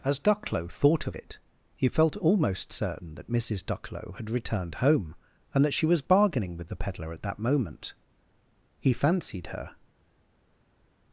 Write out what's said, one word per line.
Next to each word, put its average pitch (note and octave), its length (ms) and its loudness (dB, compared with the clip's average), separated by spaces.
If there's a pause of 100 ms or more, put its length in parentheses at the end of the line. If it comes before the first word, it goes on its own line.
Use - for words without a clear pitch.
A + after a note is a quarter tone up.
As C#3 140 0
Ducklow A2+ 500 0
thought D3+ 380 2
of F#2+ 120 -6
it, - 240 -14 (360)
he C3 140 0
felt D#3+ 280 2
almost E3 560 2
certain E2+ 440 -4
that - 120 -14
Missus A2+ 340 0
Ducklow - 540 -8
had A2 140 -8
returned F#2+ 460 -2
home, B2+ 400 2 (360)
and - 120 4
that D3 100 0
she - 120 0
was D#3+ 160 2
bargaining D3 540 2
with E2+ 120 -8
the - 80 -6
peddler E2 360 -4
at D#2+ 100 -10
that G2 160 -4
moment. A2 560 -2 (840)
He C3 140 2
fancied D3 560 0
her - 300 -10 (1300)